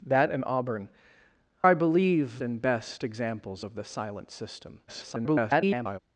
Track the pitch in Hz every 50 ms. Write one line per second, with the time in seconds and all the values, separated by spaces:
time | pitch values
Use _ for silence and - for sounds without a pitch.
0 | - 139 135 131 147 160 170 135 127 - 127 127 123 127 113 104 98 - _ _
1 | _ - _ _ _ _ _ _ _ _ _ _ - 185 180 156 165 170 160 180
2 | 190 185 180 160 143 123 113 127 131 120 120 113 123 131 123 113 - - - -
3 | - 117 107 113 120 113 113 104 - 104 95 90 107 101 113 104 101 - - -
4 | 107 107 104 95 - - - - 113 104 - - - - - - _ - - -
5 | - - - 113 113 127 156 135 113 107 139 156 185 196 196 123 117 98 98 92
6 | _ _ _